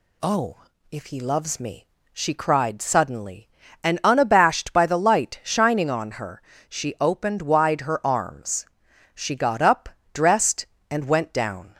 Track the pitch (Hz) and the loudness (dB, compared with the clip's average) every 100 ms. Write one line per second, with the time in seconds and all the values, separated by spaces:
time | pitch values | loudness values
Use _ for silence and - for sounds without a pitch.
0 | _ _ 151 202 120 - _ _ _ 147 | _ _ -4 -2 -4 -12 _ _ _ -14
1 | - 139 123 147 156 - 120 92 _ _ | -10 -8 -2 -4 -4 -8 -8 -12 _ _
2 | _ - - 151 - 143 120 107 - 170 | _ -8 -6 -4 0 2 2 -4 2 2
3 | 143 120 101 95 _ _ - - 165 170 | 2 -4 -12 -16 _ _ -20 -6 -4 2
4 | 202 254 247 208 170 - - 175 170 175 | 2 4 6 6 6 2 -2 0 2 2
5 | 208 202 117 - - - 226 226 156 120 | 2 2 0 -12 -6 0 2 2 -2 -4
6 | 107 107 98 87 _ - _ - 147 - | -8 -12 -14 -14 _ -20 _ -8 -8 -2
7 | 147 185 208 208 147 151 156 156 139 160 | -2 -2 -6 -6 2 2 2 0 -4 -4
8 | 135 123 87 73 - - - _ _ _ | -2 -2 -4 -12 -8 -8 -10 _ _ _
9 | _ - - 135 123 113 165 254 - _ | _ -12 -8 -2 -2 2 2 2 -4 _
10 | _ - 160 214 - - - _ _ 147 | _ 0 2 4 0 -4 -10 _ _ -6
11 | 135 156 160 131 110 95 95 | 0 0 0 -4 -4 -6 -16